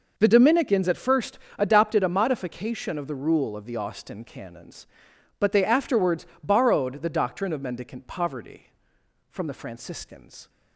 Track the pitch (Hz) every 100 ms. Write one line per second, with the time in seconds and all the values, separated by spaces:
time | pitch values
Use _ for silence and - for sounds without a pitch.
0 | _ _ 208 233 262 339 294 196 175 175
1 | - 262 - - - - 202 214 226 214
2 | 180 185 247 240 180 - 214 233 - 151
3 | 135 139 143 160 123 104 104 113 104 -
4 | - 101 117 135 95 85 - - - _
5 | - _ _ _ 196 202 190 254 - 240
6 | 180 165 - - 143 208 254 170 127 139
7 | 160 151 123 - 196 151 135 123 123 135
8 | - - 170 131 - 98 _ _ _ _
9 | _ _ _ - 165 131 135 120 - 160
10 | - 65 - - - _ _